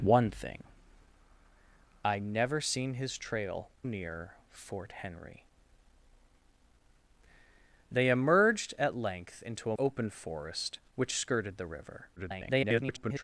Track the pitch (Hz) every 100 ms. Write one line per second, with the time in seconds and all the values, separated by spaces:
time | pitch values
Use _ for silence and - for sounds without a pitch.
0 | 95 123 110 - 62 - - - - -
1 | - _ _ _ _ _ _ - _ -
2 | 104 101 101 107 123 151 - 131 131 123
3 | 131 - - 110 98 87 87 _ 131 101
4 | 85 82 87 - _ - - 98 87 -
5 | 98 82 - - _ _ _ - _ _
6 | - _ _ _ _ _ _ _ _ _
7 | _ _ - - - _ - - _ 123
8 | 127 123 135 180 214 214 - - 143 123
9 | 110 90 87 - - 113 113 110 139 131
10 | 110 - 92 78 76 - - - _ -
11 | 127 - - 120 101 87 87 76 - -
12 | - - 92 95 - 131 104 113 135 -
13 | 110 139